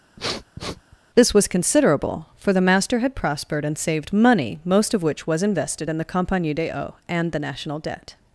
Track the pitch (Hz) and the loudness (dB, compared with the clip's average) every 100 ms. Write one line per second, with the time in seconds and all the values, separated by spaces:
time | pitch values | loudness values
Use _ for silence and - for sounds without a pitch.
0 | _ - - - - - - - _ - | _ -10 -8 -8 -12 -14 -12 -12 _ -20
1 | _ - 247 208 - 180 - 294 254 139 | _ 4 6 4 2 0 2 4 4 2
2 | - 160 - _ - 185 185 190 - 240 | -2 -6 -12 _ 0 2 4 4 2 -2
3 | 262 - 160 143 - 151 151 156 - 156 | -2 -2 -4 -4 -6 -4 -4 -4 -2 -2
4 | 143 202 240 220 113 156 180 196 214 214 | 0 4 4 4 0 -6 2 2 4 0
5 | 160 139 - 160 208 180 135 - 156 160 | 0 -2 -2 0 0 0 -4 -6 -4 -4
6 | 160 185 175 190 160 147 165 139 - - | -2 -2 0 0 0 -2 -4 -6 -8 -12
7 | - 175 170 160 143 135 156 151 156 - | -6 -4 -2 -4 -6 -8 -8 -8 -8 -10
8 | - - _ | -14 -20 _